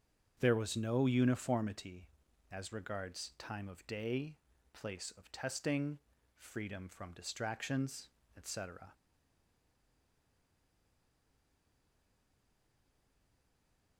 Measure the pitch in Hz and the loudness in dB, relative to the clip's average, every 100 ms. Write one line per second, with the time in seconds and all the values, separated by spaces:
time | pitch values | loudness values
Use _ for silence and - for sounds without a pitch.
0 | _ _ _ _ 127 113 107 113 110 120 | _ _ _ _ 6 6 4 0 2 4
1 | 135 123 123 127 - 120 107 95 98 90 | 6 8 6 6 2 2 2 -4 -10 -14
2 | 90 - _ _ _ 95 92 110 92 101 | -16 -20 _ _ _ -8 -6 -8 -4 -4
3 | 92 90 - - - 107 98 92 - 107 | -4 -6 -10 -10 -6 -6 -6 -8 -6 -2
4 | 113 127 151 151 _ _ _ - 107 92 | 0 0 -2 -12 _ _ _ -8 -6 -6
5 | - - - - 131 - 151 143 143 147 | -8 -10 -16 -6 -4 0 2 2 0 -4
6 | _ _ _ _ - 113 104 98 92 - | _ _ _ _ -10 -6 -4 -6 -8 -10
7 | 92 87 - - 113 110 - 135 135 - | -12 -8 -8 -2 -2 -2 2 2 2 -4
8 | - _ _ - - - 92 87 98 - | -14 _ _ -14 -6 -4 -4 -8 -16 -20
9 | _ _ _ _ _ _ _ _ _ _ | _ _ _ _ _ _ _ _ _ _
10 | _ _ _ _ _ _ _ _ _ _ | _ _ _ _ _ _ _ _ _ _
11 | _ _ _ _ _ _ _ _ _ _ | _ _ _ _ _ _ _ _ _ _
12 | _ _ _ _ _ _ _ _ _ _ | _ _ _ _ _ _ _ _ _ _
13 | _ _ _ _ _ _ _ _ _ | _ _ _ _ _ _ _ _ _